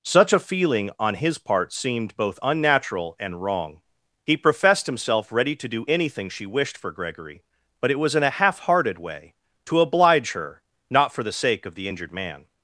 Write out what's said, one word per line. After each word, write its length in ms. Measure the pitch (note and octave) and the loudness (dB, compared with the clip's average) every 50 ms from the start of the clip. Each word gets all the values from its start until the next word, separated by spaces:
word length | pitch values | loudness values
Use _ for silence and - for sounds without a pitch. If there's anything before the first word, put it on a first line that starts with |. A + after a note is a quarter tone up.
| _ | _
Such 300 | - - F3 G#3 - G#3 | 6 6 6 8 8 4
a 60 | F3+ | 0
feeling 500 | - - F#3+ F#3 F3+ D#3+ B2 G#2+ G2+ G2+ - - | 2 -2 -2 0 0 2 2 0 -2 -4 -4 -2
on 160 | A2 G#2+ G2+ | -2 -2 -2
his 220 | - D3 E3 D#3 | 0 -2 -4 -4
part 340 | - _ - G#2 F#2 F2+ - | -4 _ 0 0 0 0 -2
seemed 440 | - - - C3 A#2+ A#2 A2+ G#2 - | -6 -6 -6 -4 -4 -4 -6 -6 -4
both 220 | - G#2+ G2+ F#2 - | -4 -4 -4 -4 -4
unnatural 720 | - C3 D#3 D#3+ D3+ D3+ C#3+ C3+ - - G#2+ F2+ E2+ E2 E2 _ | -4 -2 -2 0 2 2 2 2 0 -2 -6 -6 -6 -8 -8 _
and 240 | G#2 F#2+ F2 F2 F#2 | -10 -10 -8 -6 -4
wrong. 380 | G2+ G2 F2+ E2 D#2 D2+ D#2+ _ _ _ _ _ _ _ _ _ | -2 -2 -2 -4 -6 -12 _ _ _ _ _ _ _ _ _ _
He 140 | - D#3 | -2 -2
professed 500 | D3 - D#3 - - - F#3+ G3 - - | 2 2 2 2 4 4 4 4 4 0
himself 460 | - C3 A2+ - - A2+ A2 G#2 _ A2+ | -6 -6 -6 -2 0 0 0 -2 _ -2
ready 220 | A#2 C3 C#3 D3+ | 0 0 0 -4
to 100 | - - | -8 -8
do 180 | A#2 A2+ A2+ - | -8 -8 -6 -2
anything 420 | - D#3 F3 E3+ C#3+ - - G2 F#2 | -2 0 0 0 -4 -4 -6 -10 -8
she 160 | - - G#2 | -10 -12 -12
wished 320 | G2 G#2 C#3 C#3 - - | -4 -2 -2 -2 -2 -6
for 140 | - - F#2 | -10 -12 -10
Gregory, 520 | D2+ - F2+ E2+ D#2+ - D#2+ D2+ D2+ - _ _ _ _ _ _ _ _ | -8 -6 -8 -8 -8 -12 -16 -18 -18 -20 _ _ _ _ _ _ _ _
but 100 | - B2+ | -2 -2
it 80 | C#3 C#3 | 0 0
was 160 | D#3 D3+ C#3 | 0 0 2
in 80 | D#3 C#3+ | 2 0
a 60 | C#3 | 0
half 300 | - - G3+ G3 F3+ - | 2 2 2 2 2 0
hearted 380 | - - F3 F3+ D#3+ A2 F2+ E2 | 0 2 2 2 2 0 -4 -6
way, 340 | E2+ E2 D#2 D2 D#2 E2 _ _ _ _ _ _ _ | -10 -12 -12 -12 -16 -20 _ _ _ _ _ _ _
to 160 | - D#3 E3 | 0 2 2
oblige 520 | E3 D3 - F3+ F3+ E3+ E3 D3+ A#2 - - | 2 4 4 6 6 6 6 4 2 -2 -8
her, 280 | - D#2 C#2+ D2 _ _ _ _ _ _ _ | -8 -8 -8 -12 _ _ _ _ _ _ _
not 240 | B2 C3+ C#3+ B2+ - | 4 4 4 4 -2
for 100 | - A#2 | -6 -6
the 100 | G#2+ - | -6 -4
sake 320 | - - B2+ A2+ - - | 0 0 0 0 0 -4
of 100 | G2 E2+ | -14 -12
the 140 | G2 F#2+ | -8 -8
injured 240 | G2 F#2+ F2 F2 D#2 | -8 -8 -8 -10 -10
man. 340 | E2 F#2+ F#2+ F2 D#2 C#2 D2+ _ _ _ | -10 -10 -8 -10 -10 -14 -18 _ _ _